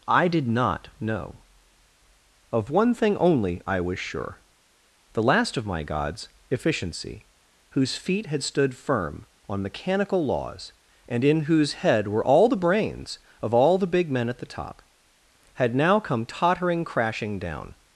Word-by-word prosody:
I 180 - +5
did 165 -7 0
not 115 +2 0
know. 110 -2 -6 1.1
Of 115 -3 -1
one 215 +10 +4
thing 220 -4 +1
only 115 - +2
I 95 0 0
was 90 +1 -4
sure. - - -7 0.7
The 110 - 0
last 230 - +3
of 135 - -3
my 85 -6 -5
gods, 75 0 -5 0.2
Efficiency, - - -4 0.4
whose 130 -2 0
feet 195 +4 -3
had 150 -5 -4
stood 140 -3 0
firm 135 - -3 0.2
on 100 0 -5
mechanical 190 - -1
laws - - -5 0.3
and 120 0 -2
in 150 +3 +5
whose 150 -1 +3
head 105 -6 +2
were 105 +2 -1
all 225 - +7
the 275 - +1
brains 175 - -1 0.2
of 115 - -4
all 145 +10 +6
the 200 +1 0
big 180 -3 +1
men 125 -2 0
at 125 0 -6
the - - -10
top, - - -12 0.7
had 125 -1 0
now 175 +10 +5
come 120 - -3
tottering 175 +3 +1
crashing 110 -7 -3
down. 85 -7 -9
135 Hz, 155 wpm, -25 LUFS, 110-180 Hz, 1.1 s, all